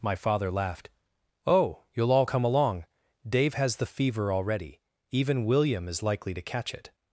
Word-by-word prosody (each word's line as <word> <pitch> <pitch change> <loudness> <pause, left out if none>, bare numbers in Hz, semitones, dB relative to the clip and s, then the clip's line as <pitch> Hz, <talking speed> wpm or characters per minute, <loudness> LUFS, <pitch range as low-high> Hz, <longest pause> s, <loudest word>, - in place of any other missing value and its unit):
My 100 -3 -1
father 100 0 -1
laughed. 95 -4 -4 0.6
"Oh, - - +3
you'll 115 +2 +1
all 135 0 +6
come 130 -1 0
along. 120 - +2 0.4
Dave 135 +5 +2
has 135 -6 0
the - - -2
fever 110 -7 -1
already. 95 -5 -3 0.3
Even 130 -2 +1
William 125 -7 +2
is 85 +2 -4
likely 105 -2 -2
to 90 - -8
catch - - -5
it." - - -14
110 Hz, 170 wpm, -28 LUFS, 95-130 Hz, 0.6 s, all